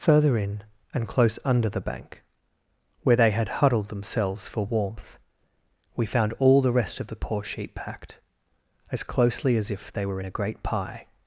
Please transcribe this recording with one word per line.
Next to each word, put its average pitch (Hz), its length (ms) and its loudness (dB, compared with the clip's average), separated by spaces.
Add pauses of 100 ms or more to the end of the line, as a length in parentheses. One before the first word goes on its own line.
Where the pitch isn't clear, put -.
Further 151 340 6
in, 101 280 -2 (320)
and 117 120 -2
close 117 380 4
under 120 240 2
the 104 100 -4
bank, - 440 -10 (800)
where 127 120 6
they 117 140 6
had 107 180 0 (140)
huddled 120 280 2
themselves 101 580 -4
for 104 180 -4
warmth, 107 540 -4 (760)
we 113 120 -2
found 110 320 0
all 135 240 6
the 127 100 2
rest 120 300 -2
of 104 60 -6
the 110 80 -10
poor 104 280 -4
sheep - 300 -10
packed, - 440 -14 (720)
as - 140 -6
closely 123 540 0
as 104 120 -2
if - 220 -8
they 101 140 -4
were 95 160 -6
in 95 40 -8
a 95 60 -8
great 104 320 -6
pie. 104 460 -6 (180)